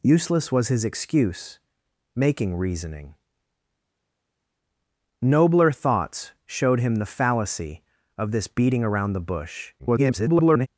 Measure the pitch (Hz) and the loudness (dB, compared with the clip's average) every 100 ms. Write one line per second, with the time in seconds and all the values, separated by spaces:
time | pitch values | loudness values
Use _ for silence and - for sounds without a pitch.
0 | 123 165 - 170 - 127 113 123 110 - | 4 2 2 -2 0 -2 0 -2 -2 -6
1 | - 160 107 85 - - _ _ _ _ | -2 0 0 -2 -14 -20 _ _ _ _
2 | _ 120 139 143 101 87 92 85 80 76 | _ -2 0 0 -2 -2 -2 -4 -8 -12
3 | 71 76 _ _ _ _ _ _ _ _ | -16 -20 _ _ _ _ _ _ _ _
4 | _ _ _ _ _ _ _ _ _ _ | _ _ _ _ _ _ _ _ _ _
5 | _ _ 123 147 170 170 165 131 139 107 | _ _ 2 4 4 6 4 2 0 0
6 | 82 - - _ - - 131 123 120 110 | -2 -10 -16 _ -14 -2 0 2 0 -2
7 | 104 - 123 117 104 - 80 78 _ _ | -4 -2 0 0 -2 -6 -10 -12 _ _
8 | _ - 107 110 - - 123 123 113 104 | _ -8 -4 -4 -4 0 0 2 0 -2
9 | 101 95 87 85 73 - - _ - 120 | -2 -4 -4 -6 -8 -14 -18 _ -2 2
10 | 135 107 110 170 160 151 131 | 2 0 2 4 4 2 0